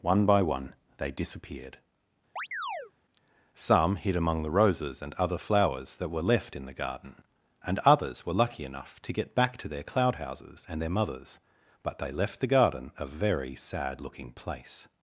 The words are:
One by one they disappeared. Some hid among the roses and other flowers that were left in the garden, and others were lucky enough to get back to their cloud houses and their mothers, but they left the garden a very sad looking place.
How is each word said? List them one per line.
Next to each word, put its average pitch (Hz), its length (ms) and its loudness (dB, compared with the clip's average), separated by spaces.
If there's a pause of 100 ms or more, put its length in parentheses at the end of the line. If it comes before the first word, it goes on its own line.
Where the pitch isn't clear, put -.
One 98 240 6
by 101 160 8
one 69 320 0 (240)
they 69 140 -2
disappeared. 67 640 -6 (1800)
Some 95 420 4
hid 92 200 0
among 82 260 2
the 78 80 -2
roses 80 500 2
and 73 140 -10
other 87 240 0
flowers 80 580 0
that 85 140 -6
were 80 140 -2
left 107 320 2
in 67 100 -8
the 67 80 -12
garden, 65 480 -8 (420)
and 92 220 0
others 135 400 4
were 85 80 -2
lucky 110 300 2
enough 67 380 -12
to - 100 -10
get - 240 -4
back 123 220 2
to - 100 -10
their 73 160 -6
cloud 127 320 2
houses - 540 -10
and 80 120 -2
their 82 60 0
mothers, 82 520 -2 (440)
but 78 140 -4
they 69 140 -6
left 90 280 -2
the 127 80 0
garden 82 500 4
a 76 80 -6
very 71 500 -2
sad 69 440 -6
looking 67 320 -12
place. - 580 -12 (180)